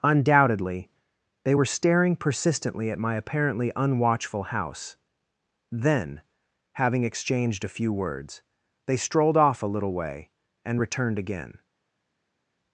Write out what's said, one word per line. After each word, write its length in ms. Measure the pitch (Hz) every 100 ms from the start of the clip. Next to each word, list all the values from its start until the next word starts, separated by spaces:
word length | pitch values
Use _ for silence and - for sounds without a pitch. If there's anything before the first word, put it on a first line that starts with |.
Undoubtedly, 840 | 143 151 135 143 135 104 92 90 - _ _ _ _ _
they 120 | 131
were 120 | 143
staring 500 | 131 - 170 175 180
persistently 760 | 170 151 123 175 143 123 - 110
at 80 | 92
my 160 | 113
apparently 580 | 110 - 151 147 107 120
unwatchful 680 | - 139 123 117 113 - 104
house. 520 | 95 113 80 65 - - _ _ _ _ _ _ _
Then, 520 | 117 139 143 78 73 _ _ _ _ _
having 300 | - 123 127
exchanged 640 | 117 - - 127 120 101
a 40 | 98
few 240 | - 113
words, 500 | 101 90 69 71 - _ _ _ _ -
they 100 | 131
strolled 400 | - 160 156 160
off 260 | 147 127
a 100 | 104
little 200 | 104 101
way, 380 | 90 80 71 80 _ _ _
and 160 | - 120
returned 380 | 117 - 120 104
again. 420 | 98 92 62 - _ _ _ _ _ _ _ _ _ _ _